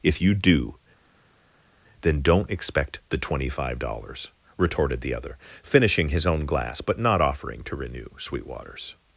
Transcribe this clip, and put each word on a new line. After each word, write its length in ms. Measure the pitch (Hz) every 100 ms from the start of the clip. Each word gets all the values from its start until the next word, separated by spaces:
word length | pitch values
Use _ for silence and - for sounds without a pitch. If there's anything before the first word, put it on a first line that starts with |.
"If 160 | 87 -
you 140 | 92
do, 440 | 101 92 78 58 - _ _ _ _ _ _ _ _ _ _ _ _
then 180 | 85 76
don't 300 | 69 90 98
expect 500 | 95 - 73 69 - _
the 80 | -
twenty 320 | - 71 65
five 300 | 64 65 62
dollars," 520 | 62 55 52 - - _ _ -
retorted 420 | 90 - 71 60
the 140 | 64
other, 240 | 58 - - - -
finishing 480 | - 139 113 - 78
his 160 | 80 92
own 180 | 78
glass, 380 | 73 71 58 60
but 160 | - 98
not 240 | 117 95
offering 400 | 71 67 - 57
to 140 | - 71
renew 320 | 60 62 55 -
Sweetwater's. 800 | - 60 - 58 - - - - _